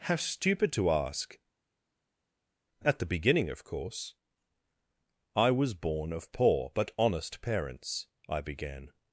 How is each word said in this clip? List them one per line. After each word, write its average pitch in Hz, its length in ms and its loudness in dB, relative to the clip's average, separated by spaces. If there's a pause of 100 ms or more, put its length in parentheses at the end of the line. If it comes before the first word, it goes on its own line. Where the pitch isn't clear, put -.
"How 175 100 2
stupid - 580 0
to 92 160 4
ask! 71 480 0 (1400)
At - 180 0
the - 60 0
beginning, 92 440 2
of - 160 -10
course." - 500 -8 (1200)
"I 117 160 6
was 127 220 2
born 80 400 -4
of 82 180 -10
poor 78 420 2
but 107 240 -2
honest 92 440 0
parents" 78 640 -6 (220)
I 78 120 -2
began. 69 520 -10 (200)